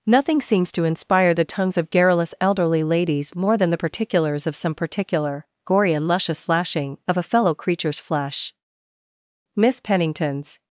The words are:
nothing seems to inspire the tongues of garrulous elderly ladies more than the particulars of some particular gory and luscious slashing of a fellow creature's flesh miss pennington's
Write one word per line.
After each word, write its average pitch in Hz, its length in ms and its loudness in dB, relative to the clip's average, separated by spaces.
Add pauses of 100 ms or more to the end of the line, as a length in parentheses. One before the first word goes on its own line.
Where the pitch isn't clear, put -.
nothing 277 360 2
seems 185 300 0
to 170 120 -2
inspire 175 520 2
the 165 100 0
tongues 185 320 -2
of 165 140 -2
garrulous 180 500 2
elderly 175 420 2
ladies 160 520 -2
more 196 200 2
than 196 140 2
the 165 80 0
particulars 160 720 -2
of 151 80 -4
some 165 180 -2
particular 151 720 -4 (200)
gory 190 280 2
and 151 140 0
luscious 170 320 0
slashing 165 580 -2 (100)
of 180 100 0
a 175 60 -2
fellow 214 320 2
creature's 170 440 -2
flesh 143 540 -4 (1040)
miss 226 240 2
pennington's 156 800 -2 (160)